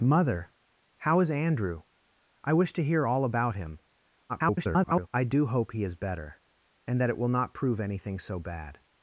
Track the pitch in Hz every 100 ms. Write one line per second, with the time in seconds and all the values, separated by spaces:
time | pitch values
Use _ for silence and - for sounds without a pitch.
0 | 120 156 151 90 85 _ _ _ _ _
1 | 151 175 175 147 165 143 95 80 - _
2 | _ _ _ _ - 160 180 - 147 165
3 | 123 131 131 117 120 98 80 78 _ _
4 | _ _ _ 117 110 107 104 160 180 175
5 | 87 123 127 139 143 123 113 110 98 87
6 | 98 85 76 - _ _ _ _ - 123
7 | 123 - 120 123 123 - 131 110 101 98
8 | 101 95 - 92 82 85 73 71 _ _